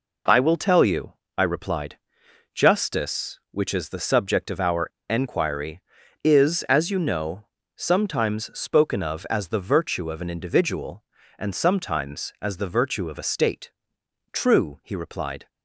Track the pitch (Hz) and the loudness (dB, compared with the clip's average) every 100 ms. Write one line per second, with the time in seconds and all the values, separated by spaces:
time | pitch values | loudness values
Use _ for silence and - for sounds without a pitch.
0 | _ _ - 117 139 165 - 180 120 80 | _ _ 4 4 4 2 4 4 6 2
1 | 69 _ _ - 92 82 - 80 73 - | -4 _ _ 0 0 0 -2 -4 -4 -12
2 | _ _ _ _ _ - 147 202 - 87 | _ _ _ _ _ 4 4 4 -2 -4
3 | 71 - - - _ 98 98 95 82 92 | -4 -8 -10 -16 _ -4 -2 -2 -4 -8
4 | - 127 95 98 - 90 90 85 82 _ | 0 0 2 -2 0 -2 0 0 -4 _
5 | - 113 135 90 78 73 76 85 _ _ | -4 -2 -2 -2 -2 -2 -6 -10 _ _
6 | _ _ 156 143 143 170 - 139 170 190 | _ _ 4 6 6 0 2 2 2 -2
7 | 156 82 78 92 _ _ _ _ - 185 | 0 0 -2 -8 _ _ _ _ 0 2
8 | 208 135 110 107 - - - 156 156 110 | 2 0 0 0 -6 -12 0 2 2 0
9 | 80 80 - 107 92 107 92 147 165 - | -2 -4 -4 -4 -2 -6 0 0 0 -6
10 | 80 80 87 85 87 135 175 87 69 92 | -6 -4 -6 -6 0 0 0 -4 -6 -12
11 | _ _ _ _ 101 - 165 196 - 78 | _ _ _ _ -6 0 0 0 -2 -4
12 | 69 71 - _ 104 90 98 104 131 - | -4 -10 -12 _ -8 -4 -2 -2 -2 -4
13 | 85 76 - - 139 - - _ _ _ | -6 -6 -8 -2 -2 -2 -16 _ _ _
14 | _ _ _ - 247 202 82 71 - 95 | _ _ _ -2 4 4 2 -8 -8 -6
15 | 82 - 71 69 - _ | -6 -6 -6 -8 -14 _